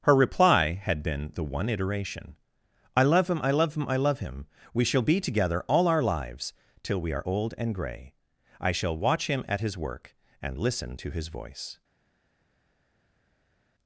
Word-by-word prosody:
Her 145 - +8
reply 135 - +6
had 85 -5 -2
been 75 -1 -4
the 85 - -3
one 75 - -3
iteration: 100 -2 -4 0.6
"I 130 - +8
love 175 +6 +5
him 175 -3 +1
I 135 - +3
love 155 +2 +2
him 150 -2 -2
I 130 - +1
love 140 0 +2
him. 70 +2 -9 0.3
We 120 - +3
shall 120 +2 +3
be 160 - +3
together 90 - 0
all 180 - +5
our 165 -2 +4
lives, 65 - -3 0.3
till 100 - -2
we 85 -2 -4
are 70 - -4
old 105 +4 -2
and 115 -2 -2
grey. 65 -5 -8 0.5
I 95 - +1
shall 85 -2 -1
watch 160 - +1
him 140 -5 -1
at 100 0 -1
his 110 -3 -3
work, 80 -3 -9 0.3
and 65 - -6
listen 75 - -3
to - - -8
his 80 -1 -6
voice. 80 - -10
100 Hz, 180 wpm, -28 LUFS, -, 0.6 s, Her